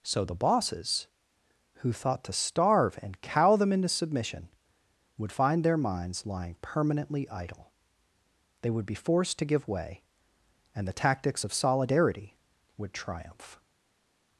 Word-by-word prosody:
So 100 - 0
the 90 -1 -7
bosses, - - +1 0.7
who 125 - -2
thought 130 +4 -3
to - - -9
starve - - +4
and 95 -2 -13
cow 190 +8 +6
them 205 -2 +3
into 190 -2 +2
submission, 120 - -2 0.7
would 110 -3 -6
find 140 - +2
their 165 0 +4
minds 90 - -3
lying 90 -3 -8
permanently 150 -2 -2
idle. 85 -1 -12 0.9
They 120 - -1
would 115 -3 -3
be 105 - -5
forced 175 - +1
to 160 - -1
give 150 -5 0
way, 95 -5 -6 0.7
and 100 - -5
the 95 - -5
tactics 135 -3 0
of 105 - -7
solidarity 130 -5 +2 0.4
would - - -10
triumph. - - -11
130 Hz, 140 wpm, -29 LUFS, 100-150 Hz, 0.9 s, cow